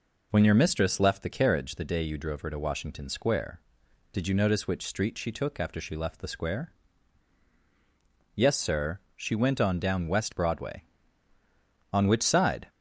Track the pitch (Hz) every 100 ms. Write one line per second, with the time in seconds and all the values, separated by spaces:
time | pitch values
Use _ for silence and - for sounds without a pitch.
0 | _ _ _ 107 104 104 143 - 95 -
1 | 98 - - - 131 78 65 - 78 85
2 | 80 76 80 73 80 73 76 73 78 73
3 | 71 - 117 98 - - _ _ _ _
4 | _ 104 87 98 107 107 - 87 - -
5 | 104 - 120 110 147 - 80 - - 78
6 | 80 - - - 82 104 170 _ _ _
7 | _ _ _ _ _ _ _ _ _ _
8 | _ _ _ - 131 143 - 78 73 92
9 | _ _ - 110 131 135 104 90 95 92
10 | 82 98 - - 85 82 60 - _ _
11 | _ _ _ _ _ _ _ _ _ 101
12 | 98 113 - 170 165 60 - _